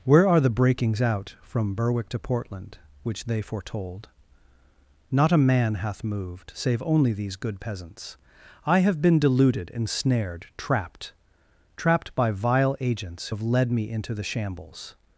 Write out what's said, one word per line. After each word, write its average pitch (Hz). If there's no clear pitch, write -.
Where 160
are 170
the 131
breakings 120
out 110
from 104
Berwick 117
to 113
Portland 98
which 113
they 113
foretold? 98
Not 143
a 175
man 127
hath 101
moved 98
save 120
only 156
these 98
good 101
peasants. 92
I 170
have 180
been 170
deluded, 127
ensnared, 110
trapped -
trapped 165
by 120
vile 123
agents 101
have 104
led 123
me 110
into 113
the 104
shambles. 92